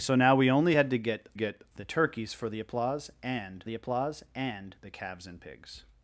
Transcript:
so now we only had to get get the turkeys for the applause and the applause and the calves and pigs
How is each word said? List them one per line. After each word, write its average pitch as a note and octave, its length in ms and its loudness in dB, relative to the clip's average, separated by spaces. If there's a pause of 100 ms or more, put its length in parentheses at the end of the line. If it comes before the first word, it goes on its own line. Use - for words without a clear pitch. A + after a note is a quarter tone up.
so C3 140 0
now B2+ 200 8
we C3 140 6
only D3+ 240 6
had C#3+ 200 6
to B2+ 60 2
get A2 340 -2
get G#2 300 -4 (160)
the G2+ 80 -10
turkeys A#2+ 480 -2
for A#2 160 -6
the G#2+ 100 -6
applause B2 500 -4 (140)
and G2 420 -6
the A2+ 100 -8
applause C3 480 -4 (140)
and G#2 460 -6
the G2+ 80 -18
calves F#2 380 -12
and F2 120 -14
pigs - 460 -18 (180)